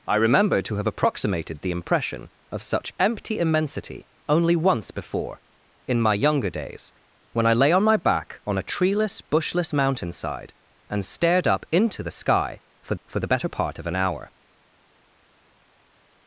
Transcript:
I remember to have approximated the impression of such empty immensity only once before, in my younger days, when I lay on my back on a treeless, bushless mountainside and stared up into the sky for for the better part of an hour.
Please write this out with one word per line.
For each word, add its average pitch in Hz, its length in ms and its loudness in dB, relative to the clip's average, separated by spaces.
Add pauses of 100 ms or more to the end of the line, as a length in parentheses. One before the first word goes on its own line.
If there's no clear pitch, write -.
I 101 80 2
remember 117 480 4
to 104 120 -4
have 101 120 -2
approximated 95 720 -2
the 90 100 -2
impression 87 580 -2 (220)
of 104 120 -6
such - 360 -2
empty 214 380 -2
immensity - 720 -2 (200)
only 170 280 4
once 156 340 2
before, 80 520 -6 (460)
in 120 140 2
my 107 140 4
younger 127 340 2
days, - 420 -6 (420)
when 113 120 0
I 113 80 4
lay 131 180 4
on 185 120 4
my 220 140 4
back 87 480 -2
on 101 120 0
a 92 60 -2
treeless, 202 580 0
bushless 170 520 0
mountainside 87 800 -2 (360)
and 101 160 0
stared 175 420 2
up 98 240 2
into 202 300 2
the 85 160 -2
sky 78 440 0 (200)
for - 140 -4 (100)
for - 140 -2
the 95 80 -2
better 127 220 0
part 78 280 -2
of 80 100 -6
an 85 80 -2
hour. 90 360 -2 (2000)